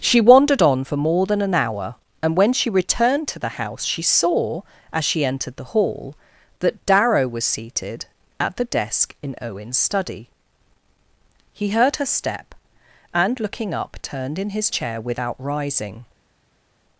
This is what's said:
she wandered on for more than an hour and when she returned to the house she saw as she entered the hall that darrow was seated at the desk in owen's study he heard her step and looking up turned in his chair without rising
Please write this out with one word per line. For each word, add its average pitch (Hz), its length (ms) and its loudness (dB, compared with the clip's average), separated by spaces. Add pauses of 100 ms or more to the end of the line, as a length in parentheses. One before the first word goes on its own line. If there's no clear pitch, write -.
she - 160 4
wandered 262 440 8
on 135 200 4
for 143 140 -4
more 165 300 2
than 202 160 0
an 190 120 0
hour 113 420 -2 (280)
and 160 120 2
when 214 180 4
she - 160 -2
returned 240 580 0
to - 120 -10
the 120 200 -6
house 110 240 -6
she - 180 -4
saw 170 600 0 (320)
as 156 100 -2
she 151 220 0
entered 131 320 -4
the - 180 -10
hall 143 400 0 (440)
that - 260 0
darrow 196 420 4
was 117 160 -4
seated 113 640 -6 (340)
at - 160 -4
the 247 80 -2
desk - 580 -2
in 139 200 -6
owen's 110 360 -6
study 120 520 -2 (1200)
he 208 160 -4
heard 233 280 2
her 277 80 -2
step - 500 -6 (580)
and 196 260 2
looking 208 340 -4
up - 280 -6
turned 143 380 -6
in 196 120 -4
his 208 180 -2
chair 117 320 -4
without 120 400 -4
rising 135 640 -4 (920)